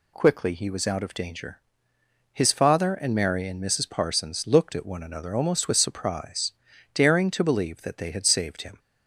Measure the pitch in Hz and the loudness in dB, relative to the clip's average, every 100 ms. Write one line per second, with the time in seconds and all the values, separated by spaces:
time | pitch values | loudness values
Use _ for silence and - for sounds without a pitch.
0 | _ - 156 - 92 87 101 95 104 98 | _ 4 4 4 -4 -2 -4 -2 -2 -2
1 | 98 - 87 85 69 - _ _ _ _ | -4 -6 -8 -8 -14 -16 _ _ _ _
2 | _ _ _ - 131 - 143 160 185 190 | _ _ _ 0 0 6 6 6 2 -2
3 | 135 107 98 90 95 92 95 - - - | -2 2 2 0 -4 -6 -4 -4 -4 -2
4 | 82 - 80 85 - 147 - - - 90 | -2 -2 -4 -8 4 4 4 -8 -8 -10
5 | 82 82 87 107 160 180 - 127 - - | -8 -10 -4 -2 -2 -2 0 0 0 -2
6 | 101 85 - - - _ _ - _ - | -4 -4 -8 -8 -8 _ _ -20 _ 2
7 | 143 165 190 - 170 113 85 82 - - | 4 4 0 0 0 2 -2 -6 -12 -8
8 | 85 87 - - 80 - - - _ _ | -8 -2 0 2 -2 -10 -16 -16 _ _